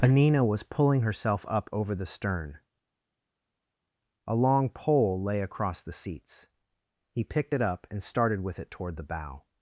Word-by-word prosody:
Anina 140 +2 +7
was 105 -2 +2
pulling 140 -1 +3
herself 110 -2 0
up 110 -2 -1
over 105 0 -2
the 95 -1 -5
stern. 85 -7 -4 1.7
A 115 - 0
long 130 +2 +5
pole 110 -9 +2
lay 100 +1 -1
across 95 - -3
the - - -11
seats. - - -7 0.7
He 115 - -1
picked 150 +1 -1
it 140 - +2
up 90 -7 -1
and 105 0 -6
started 110 0 +1
with 95 -1 -6
it - - -11
toward 90 -4 -8
the 80 - -9
bow. 75 -3 -9
105 Hz, 160 wpm, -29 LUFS, 95-125 Hz, 1.7 s, Anina